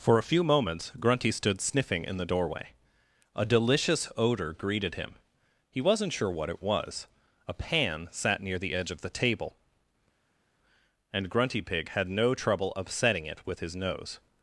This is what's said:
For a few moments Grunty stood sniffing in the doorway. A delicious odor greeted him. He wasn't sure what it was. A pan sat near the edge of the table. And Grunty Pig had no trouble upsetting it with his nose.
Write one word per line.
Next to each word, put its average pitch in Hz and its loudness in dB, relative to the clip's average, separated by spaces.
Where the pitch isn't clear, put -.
For 117 6
a 110 2
few 170 2
moments 131 2
Grunty 120 2
stood 101 0
sniffing 101 0
in 92 -6
the 90 -2
doorway. 87 0
A 107 2
delicious 120 4
odor 113 2
greeted 98 -2
him. - -8
He - -6
wasn't 196 2
sure 101 0
what 78 -2
it 87 -6
was. - -2
A - -8
pan 85 -2
sat - -2
near 95 -2
the 87 -4
edge 90 -2
of 90 -8
the 92 -6
table. 110 -2
And 98 -4
Grunty 120 0
Pig 85 -6
had 95 -2
no 113 0
trouble 98 0
upsetting 92 -2
it - -12
with 90 -8
his 85 -8
nose. 92 -6